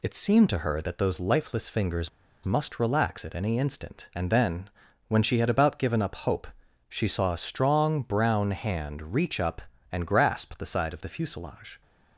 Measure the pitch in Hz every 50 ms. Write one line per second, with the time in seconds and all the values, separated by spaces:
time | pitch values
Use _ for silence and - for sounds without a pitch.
0 | - 147 - - - - 208 233 220 - 104 85 80 82 73 78 78 85 - -
1 | 101 95 90 - 90 92 120 156 147 - - 113 - - - 113 101 90 82 85
2 | 82 - _ _ _ _ _ _ - 95 104 143 147 - - - 120 113 131 151
3 | 127 - - - - 82 - 87 92 110 113 120 139 143 - - - - - -
4 | - - _ 87 90 90 113 120 120 92 82 90 95 - _ - - - _ _
5 | _ _ 110 107 110 - 123 117 117 117 113 135 139 147 - - 135 120 117 110
6 | 104 95 - - - 127 95 - - - - - - _ _ _ _ _ - -
7 | 113 101 - - 98 92 87 85 - - - - 131 139 147 151 151 156 156 151
8 | 131 - 104 104 113 113 113 104 101 101 98 - - 110 92 80 76 73 73 76
9 | 78 78 95 139 180 - - - 90 82 - - - - - _ _ - - 90
10 | 85 - 98 110 139 117 92 - - - - - 85 - - 95 82 80 82 80
11 | - - - - 165 - - 85 85 78 - - - - - - _ _ _ _
12 | _ _ _